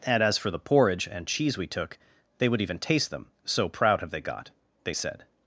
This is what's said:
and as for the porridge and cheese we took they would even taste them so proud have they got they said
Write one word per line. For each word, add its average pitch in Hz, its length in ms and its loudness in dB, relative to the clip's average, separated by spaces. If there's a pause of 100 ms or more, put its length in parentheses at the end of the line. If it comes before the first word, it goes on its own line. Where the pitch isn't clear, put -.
and 117 200 2
as 107 140 4
for 101 140 -4
the 85 80 -6
porridge 104 480 4
and 87 200 -10
cheese 151 300 -2
we 92 100 -6
took - 300 -6 (400)
they 123 120 2
would 113 120 2
even 90 180 -4
taste - 300 0
them - 220 -10 (140)
so 104 240 -2
proud 107 320 4
have 80 100 -10
they 80 100 -6
got 60 300 -8 (320)
they - 120 -4
said - 300 -6 (220)